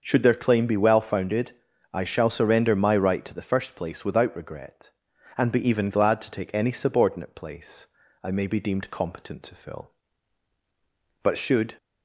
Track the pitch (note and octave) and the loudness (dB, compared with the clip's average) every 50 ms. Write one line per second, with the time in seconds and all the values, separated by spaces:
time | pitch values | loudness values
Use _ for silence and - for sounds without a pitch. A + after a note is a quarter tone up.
0 | _ - - C3 A2+ B2 A2+ - - - B2 A#2 A#2 A#2 A2+ G2+ G2 A2 A2 A2 | _ 2 2 6 6 4 4 4 2 2 4 4 4 0 0 4 6 6 6 4
1 | - - - G2 F#2+ F#2 G#2+ A2+ B2 - - _ _ _ _ _ _ _ - F#2+ | 4 0 -2 -2 -2 -2 -2 -2 -4 -4 -10 _ _ _ _ _ _ _ -6 -6
2 | F#2+ - - - A#2 A2+ - - A#2 G#2+ A2 A2+ A#2 A2+ G#2+ G2 G2+ G#2 G#2+ G2+ | -6 -2 0 2 2 2 2 2 2 4 4 4 4 2 2 2 2 2 4 4
3 | F#2+ F#2+ F#2 - - - - F2 - - B2+ C3 - - _ - F2 E2 E2 - | 4 2 2 0 -6 -10 -12 -12 -4 -2 -2 -2 -2 -4 _ -10 -10 -8 -8 -6
4 | - G2+ F2+ A2 B2 A#2 - F2 D#2+ - D#2+ C#2+ C2+ - _ _ - - _ _ | -6 0 0 2 0 0 -2 -10 -12 -12 -14 -14 -14 -18 _ _ -20 -20 _ _
5 | _ _ _ _ _ - - - B2+ A#2+ A#2 B2 A2 B2 A2+ G#2+ G2+ G2+ F#2+ G2+ | _ _ _ _ _ -12 -2 -2 -2 0 0 0 0 0 0 0 -2 -2 2 2
6 | G#2 G#2+ A2 A2 - - - G2 F2+ - - G#2 G#2+ B2 B2 - - B2+ A2+ A#2+ | 2 2 2 0 -4 -10 -8 -10 -10 -6 -4 -2 -2 -2 -2 -2 -2 0 2 4
7 | A2 F#2+ - F2+ - - _ - - D#2 D2+ E2 - - - - - _ _ _ | 2 2 2 -4 -14 -14 _ -16 -14 -14 -14 -14 -16 -16 -16 -16 -16 _ _ _
8 | _ _ _ _ - F#2+ F#2+ G2 G2 F#2+ A2 G#2+ F#2+ G#2 G2 G2 - - - - | _ _ _ _ -8 -4 -2 -2 -2 -2 -2 -2 -2 -2 -4 -4 -6 -8 -6 -6
9 | F#2 E2+ F2+ - _ - D2+ - - - - - - - - - - _ _ _ | -6 -6 -6 -14 _ -14 -14 -14 -14 -20 -20 -18 -16 -14 -14 -14 -16 _ _ _
10 | _ _ _ _ _ _ _ _ _ _ _ _ _ _ _ _ _ _ _ _ | _ _ _ _ _ _ _ _ _ _ _ _ _ _ _ _ _ _ _ _
11 | _ _ _ _ _ G2+ E2 - - - C#3 A2+ A2+ A2+ - _ _ _ _ _ | _ _ _ _ _ 0 0 0 0 0 2 0 0 -2 -8 _ _ _ _ _